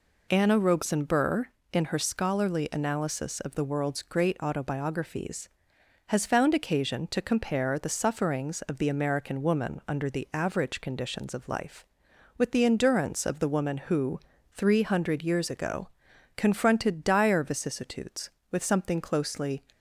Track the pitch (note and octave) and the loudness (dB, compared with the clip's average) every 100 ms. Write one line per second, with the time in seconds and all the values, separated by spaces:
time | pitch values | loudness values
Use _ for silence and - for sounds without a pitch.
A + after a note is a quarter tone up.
0 | _ _ _ F#3 G3+ G#3+ F#3 E3+ - D#3 | _ _ _ 2 4 4 4 2 2 -2
1 | D3 D#3 C#3 F3+ B3 _ _ F3 D#3+ D#3 | 2 2 2 0 -4 _ _ -2 0 -2
2 | - - F#3 G3+ G3+ E3 D3 D3+ D3 D3 | -4 -2 -2 0 0 0 -2 -2 -2 -2
3 | D3+ - D3 - D3 - C#3 D3 C#3+ C#3 | -4 -4 -6 -6 -6 -4 -2 -2 -2 -4
4 | - E3+ F3 - D3+ D3 C3+ C3+ D3 D#3+ | -4 0 0 0 -4 -2 -4 -4 -2 -4
5 | D3+ - - - - _ _ _ _ _ | -6 -8 -8 -10 -14 _ _ _ _ _
6 | - G#3 - A#3+ C#4 D#4 - D3 C3+ B2 | -2 -2 4 4 4 2 2 0 0 -4
7 | D#3+ - - A3+ - C#3 C3 C#3+ E3 - | -4 -4 0 -2 0 -2 0 -2 -4 0
8 | A3 A3+ F#3 C3 C#3+ D#3+ - C#3+ D3 C#3+ | -2 0 0 0 -4 -6 -8 -2 0 2
9 | C#3+ C#3+ - C3+ D3+ D#3 A#2+ - - C#3+ | 0 0 -2 -2 0 0 -2 -6 -6 -2
10 | C#3+ C3+ - D3+ F3+ F#3 C3 - - B2+ | -2 -4 -6 -2 -2 0 -2 -4 -6 -6
11 | B2 - C#3 B2+ - - - - _ _ | -6 -6 -8 -10 -6 -8 -8 -16 _ _
12 | _ _ - - B3 B3 A#3+ A3+ C4 B3 | _ _ -20 -2 0 4 4 6 4 4
13 | C#3+ - - C#3+ D3+ D3+ C#3+ C#3 - E3 | 0 -2 -4 -2 0 2 0 -4 0 0
14 | C3+ - - _ _ - G3+ G#3+ G#3+ F#3 | 0 -4 -12 _ _ 0 4 4 4 0
15 | E3+ D3+ E3 E3+ E3 - A#1+ - - _ | 2 -2 0 0 -2 -4 -4 -6 -10 _
16 | _ - _ - G#3 G3+ A#3 A3+ A3 E3 | _ -20 _ 2 2 4 4 4 2 0
17 | E3+ G3 G#3+ F#3 D3 - - - - - | 2 4 6 4 0 -4 -6 -8 -10 -10
18 | - - - _ _ F3 - G3 - E3+ | -10 -12 -14 _ _ -4 0 0 0 -4
19 | - D3+ D3 - C#3+ C#3 _ _ | 0 -2 -2 -4 -6 -6 _ _